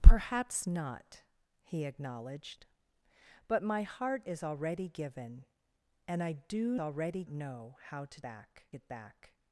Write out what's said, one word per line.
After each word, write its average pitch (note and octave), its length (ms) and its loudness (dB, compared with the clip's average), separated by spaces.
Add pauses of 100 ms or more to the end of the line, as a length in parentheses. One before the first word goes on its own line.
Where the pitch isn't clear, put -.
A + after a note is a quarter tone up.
"Perhaps - 640 10
not," D#3+ 560 -8 (400)
he D#3+ 220 -8
acknowledged, C3+ 800 -14 (840)
"but G#3+ 160 -4
my G#3+ 200 -4
heart B3+ 420 -8
is F3 180 -8
already D#3+ 460 -8
given B2+ 560 -12 (640)
and E3+ 160 -4
I E3 100 -6
do A3 480 -6
already D#3+ 500 -6
know C3 520 -12
how C#3+ 240 -12
to - 160 -20
back A2+ 540 -18
it C3 120 -18
back." A2 460 -18 (180)